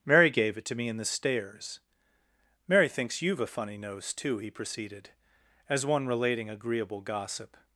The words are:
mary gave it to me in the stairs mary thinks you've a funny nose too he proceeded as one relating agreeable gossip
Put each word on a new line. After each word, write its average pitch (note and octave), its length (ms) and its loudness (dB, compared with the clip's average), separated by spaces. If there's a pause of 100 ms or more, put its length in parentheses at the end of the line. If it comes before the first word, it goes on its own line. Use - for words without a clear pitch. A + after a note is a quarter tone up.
mary D#3+ 240 8
gave A2 280 2
it A2 80 -12
to B2 100 -6
me A#2+ 120 -4
in A2+ 100 -4
the A2 80 -6
stairs G#2+ 720 -4 (880)
mary F3+ 220 6
thinks - 320 -4
you've F3 180 0
a A2+ 80 0
funny G#2 300 -6
nose G2+ 360 -8
too C3+ 240 -2
he G#2+ 120 -6
proceeded G#2 640 -10 (580)
as C#3 160 0
one C#3+ 220 2
relating A#2+ 420 0
agreeable G#2+ 520 -4
gossip G#2 560 -8 (180)